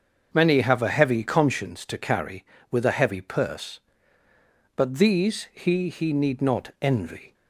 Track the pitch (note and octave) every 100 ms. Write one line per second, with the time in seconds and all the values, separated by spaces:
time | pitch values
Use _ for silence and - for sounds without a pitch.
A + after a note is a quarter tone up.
0 | _ _ _ D#3 E3 C#3 A#2 A#2+ A2+ G2+
1 | C#3+ A#2 G#2+ E3 D3 - G2 F2 - G#2
2 | - G#2+ D#2 F#2+ _ - _ B2 A#2 -
3 | B2+ G2 - - A2 D2+ - - _ _
4 | _ _ _ _ _ _ _ - C3 C3+
5 | G#3+ F3+ G3+ - - - - F3+ F3+ -
6 | D#3+ C#3+ C#3+ C3 C3+ A2+ - _ C#3 B2
7 | E2+ - - _